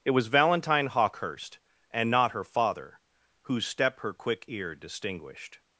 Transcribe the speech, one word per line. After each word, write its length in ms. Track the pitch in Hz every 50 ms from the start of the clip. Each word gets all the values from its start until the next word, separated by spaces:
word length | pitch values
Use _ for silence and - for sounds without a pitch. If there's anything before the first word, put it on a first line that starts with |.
| _
It 80 | 143
was 160 | 131 127 117
Valentine 600 | 107 131 143 151 165 175 170 - 156 151 147 143
Hawkehurst, 720 | 131 - 123 110 98 - - - 85 71 - - - - _ _ _ _ _ _ _
and 180 | - 117 117 117
not 220 | 120 127 123 113
her 140 | - 107 92
father, 560 | - - 123 117 104 92 - 65 - - _ _ _ _ _ _ _ _ _ _
whose 220 | - 131 117 101
step 340 | - - - 135 131 - -
her 120 | - 107 90
quick 320 | - - 120 113 - -
ear 300 | - 110 101 92 85 80
distinguished. 840 | 69 76 76 - - - 101 92 82 73 67 - - - - - - _ _ _